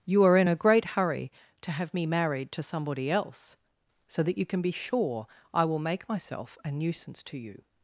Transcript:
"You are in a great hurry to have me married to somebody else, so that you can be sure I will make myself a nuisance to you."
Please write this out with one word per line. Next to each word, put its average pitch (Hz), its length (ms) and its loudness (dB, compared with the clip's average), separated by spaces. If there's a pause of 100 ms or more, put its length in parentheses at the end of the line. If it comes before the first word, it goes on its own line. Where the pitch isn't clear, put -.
"You 202 180 4
are 185 140 8
in 185 120 6
a 170 80 4
great 226 300 4
hurry 139 460 -2 (300)
to 170 100 -8
have 156 220 -4
me 170 120 0
married 160 480 0
to 156 100 -6
somebody 147 480 -4
else, - 460 -4 (500)
so - 160 -2
that 180 140 0
you 190 80 0
can 185 160 -2
be 175 100 0
sure 131 560 -4 (260)
I 165 120 2
will 160 140 0
make 165 300 -4
myself - 540 -8
a 147 80 -6
nuisance 160 520 -6
to - 140 -12
you." 110 260 -14 (200)